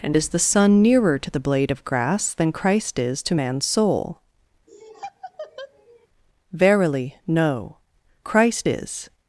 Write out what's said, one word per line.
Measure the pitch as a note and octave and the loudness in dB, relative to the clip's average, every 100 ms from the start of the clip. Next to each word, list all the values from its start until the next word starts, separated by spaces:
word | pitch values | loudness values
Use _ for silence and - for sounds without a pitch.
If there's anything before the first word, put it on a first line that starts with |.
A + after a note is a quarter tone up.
And | D3+ | 2
is | D#3 D#3 | 0 0
the | E3+ | -2
sun | - G#3 G3+ G3+ | 2 4 6 6
nearer | A3 B3+ G3+ C#3 | 6 4 4 0
to | - | -4
the | D3 | -4
blade | C#3 C3+ C#3 | 0 0 0
of | C3+ | -4
grass | - B2+ A#2+ G3+ - | -4 -2 0 -2 -4
than | - D#3+ | -2 -2
Christ | - F#3+ G#3 - - | 0 0 0 -2 -4
is | B2 C3+ | -4 -4
to | - | -2
man's | E3+ B2+ C3 - | -2 -2 -4 -2
soul? | - G#3+ B2 - - _ _ _ _ _ G4+ A4 G#4+ G5 _ F#5 E5+ D#5 - C#5 _ A4+ A#4+ _ _ _ _ _ | 0 0 0 -4 -12 _ _ _ _ _ -20 -20 -16 -16 _ -20 -16 -16 -16 -18 _ _ _ _ _ _ _ _
Verily, | D#3+ F#3 G3+ F3 C#3 B2+ _ - | 0 2 4 2 -2 -8 _ -2
no; | E3 D#3+ B2 - - _ _ _ _ | 0 2 -2 -8 -18 _ _ _ _
Christ | - A3 A#3 - D#3+ | 0 2 2 0 -4
is | - - - - _ | -4 -6 -14 -16 _